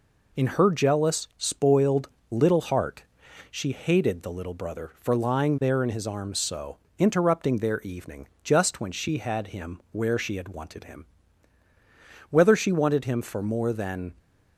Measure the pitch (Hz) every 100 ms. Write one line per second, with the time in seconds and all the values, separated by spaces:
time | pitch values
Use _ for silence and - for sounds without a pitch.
0 | _ _ _ - 131 - 196 165 139 151
1 | 156 156 - _ - - 139 139 139 139
2 | - _ _ 113 160 170 - 131 73 -
3 | _ _ - - - - 143 127 - 180
4 | 139 87 90 90 90 87 85 82 80 _
5 | - 120 117 131 147 143 131 131 123 113
6 | 107 101 98 95 - 82 71 - _ -
7 | 202 185 170 165 139 120 110 110 98 90
8 | - 71 69 _ - 147 185 - 98 85
9 | - 147 120 110 101 98 82 87 _ 104
10 | 113 117 - 98 92 82 82 - - -
11 | 80 _ _ _ _ _ _ _ _ _
12 | - - - 147 180 220 - 175 151 143
13 | 123 120 - 104 104 113 117 110 95 92
14 | 90 - _ _ _